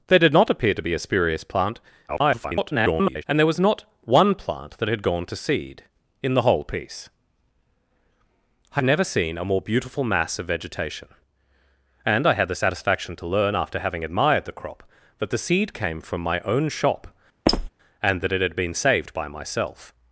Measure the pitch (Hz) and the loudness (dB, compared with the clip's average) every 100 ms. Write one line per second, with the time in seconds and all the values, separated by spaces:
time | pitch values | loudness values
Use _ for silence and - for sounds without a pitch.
0 | _ 185 165 160 220 180 110 90 82 80 | _ 6 8 6 4 2 2 0 -2 -4
1 | - 98 85 80 - 95 95 117 _ _ | 0 2 2 0 -2 -2 0 -4 _ _
2 | - - 147 127 - 175 - 143 110 160 | -8 0 0 0 -2 -4 -2 0 2 2
3 | 196 151 - 151 160 156 196 - - _ | 0 -2 -2 2 2 4 2 0 -8 _
4 | - 135 202 190 - 73 73 - 107 113 | 4 6 6 2 -4 -8 -10 -6 -4 0
5 | 98 87 87 104 - 131 67 - _ _ | 0 -2 -4 -6 -2 -2 -4 -16 _ _
6 | _ _ 135 131 117 85 73 90 67 - | _ _ 0 2 2 2 -2 -8 -8 -16
7 | - _ _ _ _ _ _ _ _ _ | -18 _ _ _ _ _ _ _ _ _
8 | _ _ _ _ _ _ _ - 127 156 | _ _ _ _ _ _ _ 0 2 2
9 | 185 - 82 85 95 95 101 113 127 - | 2 0 -2 -2 0 0 2 -2 -2 -4
10 | 123 92 82 - 87 82 87 - 80 - | 0 0 0 -4 -4 -4 -4 -6 -8 -8
11 | - _ _ _ _ _ _ _ _ _ | -16 _ _ _ _ _ _ _ _ _
12 | 113 110 160 107 92 - 98 92 - 92 | 0 2 2 2 0 0 0 0 0 0
13 | - 85 87 98 101 101 78 95 92 85 | -2 -10 -2 0 2 0 -2 -4 -4 -4
14 | 80 90 143 117 - - - - - _ | -4 0 2 2 -2 -12 -14 -14 -20 _
15 | _ _ 104 113 - 180 214 - 95 78 | _ _ -4 -4 0 0 0 -4 -6 -6
16 | - 90 85 87 - 123 156 - 139 - | -6 -4 -2 -2 0 -2 -2 0 -2 -2
17 | - _ _ _ - - - _ _ _ | -10 _ _ _ -2 -2 -4 _ _ _
18 | 101 92 90 95 90 80 87 82 139 104 | 0 0 -2 0 0 0 -4 0 2 2
19 | - - 73 73 76 - 80 - - _ | -2 -8 -8 -10 -6 -4 -4 -6 -20 _
20 | _ | _